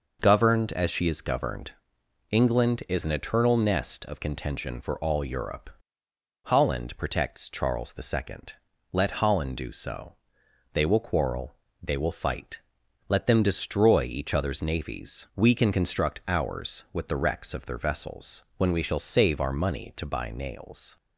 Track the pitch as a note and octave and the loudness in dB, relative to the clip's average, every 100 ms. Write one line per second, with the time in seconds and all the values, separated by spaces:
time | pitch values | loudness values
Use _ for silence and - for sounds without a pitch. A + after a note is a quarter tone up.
0 | _ _ G#2 G#2 A2+ A2+ A2 - F2 - | _ _ 4 6 6 4 0 0 0 2
1 | E2+ D#2 - B1+ A#1 G1+ G1+ - _ _ | 0 0 -2 -2 -2 -6 -12 -16 _ _
2 | _ _ _ A2 B2 A#2+ A#2+ A#2+ - F2+ | _ _ _ 4 4 4 2 0 -2 0
3 | D#2+ D2+ - A2+ A#2+ A#2+ G#2 F2+ - - | 0 -2 0 2 4 4 2 2 0 -2
4 | - D2 D#2 D2 D2+ C#2 C#2 B1 - C#2+ | -4 -6 -4 -4 -4 -4 -6 -6 -6 -2
5 | D#2+ D2+ C#2 B1+ G1+ - - - _ _ | 0 0 -2 -4 -6 -10 -14 -20 _ _
6 | _ _ _ _ - C3 C#3 B1 A#1+ - | _ _ _ _ 2 4 4 0 -6 -6
7 | - - C2 - - - C2+ A#1+ A#1 - | -2 0 -2 -4 -8 -2 -2 -2 -4 -6
8 | - C#2 - - - - _ _ _ F2 | -4 -4 -4 -12 -14 -18 _ _ _ -2
9 | G2 - G#2+ F#2+ C#2 C2 B1 - B1 G1+ | 0 2 2 2 0 -6 -6 -4 -6 -6
10 | - _ _ _ _ _ _ D#2 D#2 G#2+ | -12 _ _ _ _ _ _ 0 2 2
11 | - E2+ C2 B1 B1 _ _ _ E2 C#2+ | 2 0 0 -2 -8 _ _ _ -4 -2
12 | D#2+ - C#2 C2 - - _ _ _ _ | -2 -2 -4 -4 -10 -14 _ _ _ _
13 | _ G2 - A2+ G2+ - - G2 A2 F#2 | _ 0 4 4 4 2 0 4 6 6
14 | B1 B1 C#2+ D2 C#2 C2+ D#2 E2 - G1+ | 2 -6 -2 0 0 -2 0 -2 -4 -8
15 | - - - - A2+ A#2+ A2+ G2 E2+ - | -4 -4 -4 2 2 4 2 2 0 0
16 | D#2 - - F2 A#1 G1+ - - - E2+ | -2 -2 -4 -2 -2 -6 -4 -6 -4 -8
17 | D2+ C#2+ D2+ - - - - B1 D2+ D2+ | -4 0 0 -2 -6 -8 -6 -4 -2 -2
18 | - - - - _ _ F#2 E2+ D#2+ D2 | -4 -4 -4 -4 _ _ 0 2 0 0
19 | - - G2 C#2+ C2+ C#2 F#2 B1+ G#1 - | 2 4 4 2 -2 0 -2 -4 -8 -8
20 | C#2+ B1+ A1+ A#1 C2+ - - - - - | -6 -6 -6 -8 -8 -10 -12 -8 -8 -10
21 | _ | _